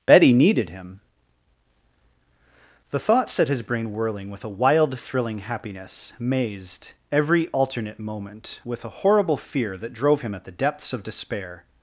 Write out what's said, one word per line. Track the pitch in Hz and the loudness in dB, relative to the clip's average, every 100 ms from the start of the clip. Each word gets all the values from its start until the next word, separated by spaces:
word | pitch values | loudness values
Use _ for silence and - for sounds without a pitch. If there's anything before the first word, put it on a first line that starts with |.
Betty | - 165 151 | 8 8 8
needed | 123 170 165 101 | 8 6 4 -2
him. | 92 90 98 _ _ _ _ _ _ _ _ _ _ _ _ _ _ _ _ _ _ _ | -8 -14 -18 _ _ _ _ _ _ _ _ _ _ _ _ _ _ _ _ _ _ _
The | 139 | -4
thought | - 247 - | 2 2 2
set | - 135 | 0 0
his | 131 | 0
brain | 110 117 113 | -2 -4 -4
whirling | 104 113 101 98 | -4 -4 -4 -10
with | 101 | -10
a | 110 | -10
wild | 98 127 156 156 127 | 0 4 4 2 0
thrilling | - 131 117 107 | -4 -4 -2 -6
happiness, | 98 117 107 95 95 - - - | -6 -8 -8 -12 -14 -14 -14 -6
mazed, | 120 131 117 101 92 - - _ _ | -2 0 -2 -6 -12 -14 -16 _ _
every | 143 147 170 160 | 0 2 0 0
alternate | 135 135 - 107 107 | 0 0 -2 -8 -8
moment, | 107 107 98 107 - - | -8 -8 -10 -12 -16 -14
with | 120 120 | -8 -8
a | 113 | -8
horrible | - 196 208 170 139 | 0 4 4 2 -2
fear | - 143 107 95 | -2 -2 -2 -4
that | 113 | -10
drove | 127 143 147 | -2 2 2
him | 113 | 0
at | 95 | -8
the | - | -12
depths | 90 139 147 - | -2 -2 -2 -8
of | 123 | -8
despair. | 98 - - 107 92 90 _ _ | -6 -10 -6 -8 -8 -16 _ _